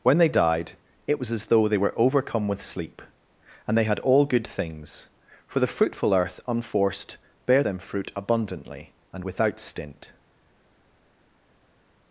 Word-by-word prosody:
When 130 +5 +5
they 170 -2 +6
died, 80 - +1 0.3
it 150 0 0
was 125 -3 -3
as 115 -2 0
though 110 -1 +4
they 105 -1 +2
were 100 +1 0
overcome 120 -3 +1
with 100 0 -3
sleep, - - -1 0.6
and 110 - +1
they 115 - +4
had 105 -2 0
all 135 +2 +5
good 125 -5 0
things; 75 -3 -3 0.3
for - - -2
the - - +2
fruitful - - +1
earth 90 -1 0
unforced 105 -5 -1 0.3
bare 130 +3 +5
them 95 -9 -2
fruit 100 +2 -7
abundantly 110 +2 -4 0.2
and 95 -1 -10
without 95 -1 -1
stint. 75 0 -2
105 Hz, 150 wpm, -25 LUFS, 95-120 Hz, 0.6 s, they